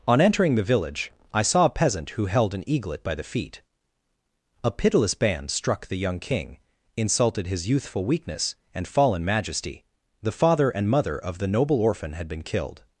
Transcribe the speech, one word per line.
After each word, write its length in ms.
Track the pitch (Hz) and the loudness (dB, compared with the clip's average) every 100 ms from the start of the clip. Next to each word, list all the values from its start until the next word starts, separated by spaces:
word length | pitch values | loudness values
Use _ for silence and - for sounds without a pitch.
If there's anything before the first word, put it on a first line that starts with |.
| - | 4
On 120 | 123 | 6
entering 360 | 190 202 175 | 6 4 4
the 80 | 113 | 2
village, 480 | 98 120 78 76 - _ _ | 2 0 0 -6 -10 _ _
I 120 | 107 | 0
saw 220 | 107 180 | 2 4
a 100 | 165 | 4
peasant 360 | - 160 95 76 | 4 0 0 -6
who 140 | - | -4
held 300 | 98 120 104 | 0 2 0
an 120 | 95 98 | -2 -2
eaglet 360 | 147 98 71 | -2 -2 -6
by 100 | 92 | -6
the 160 | 76 - | -6 -4
feet; 320 | 123 85 - _ _ _ _ _ _ _ _ _ _ | -6 -6 -14 _ _ _ _ _ _ _ _ _ _
a 80 | 117 | -4
pitiless 420 | - 214 196 101 | 2 4 4 2
band 380 | - 110 80 69 | 2 0 0 -4
struck 380 | - - 110 - | -4 -2 -4 -4
the 120 | 95 | -4
young 180 | 92 90 | -2 -4
king, 380 | - 117 65 - _ _ _ - | -4 -4 -4 -16 _ _ _ -4
insulted 480 | 110 - 120 107 | -2 2 2 0
his 240 | 87 95 90 | -4 -4 0
youthful 340 | 135 - 104 | -2 -2 -4
weakness 520 | 95 165 - 78 - - _ | -2 -2 -4 -6 -6 -8 _
and 140 | 92 90 | -10 -2
fallen 360 | - 139 90 | 2 2 2
majesty; 600 | 87 107 90 73 80 - _ _ _ _ | 0 -2 -2 -8 -8 -14 _ _ _ _
the 80 | 110 | -6
father 400 | - 165 156 135 | 2 2 4 2
and 180 | 101 104 | 2 2
mother 300 | 143 90 73 | 2 0 -4
of 180 | 90 87 | -6 -4
the 100 | 98 | -2
noble 320 | 107 143 139 | 0 2 2
orphan 340 | 110 104 80 | 2 0 -6
had 140 | 80 80 | -8 -8
been 140 | 80 | -8
killed. 420 | - 101 69 50 _ _ | -4 -4 -4 -10 _ _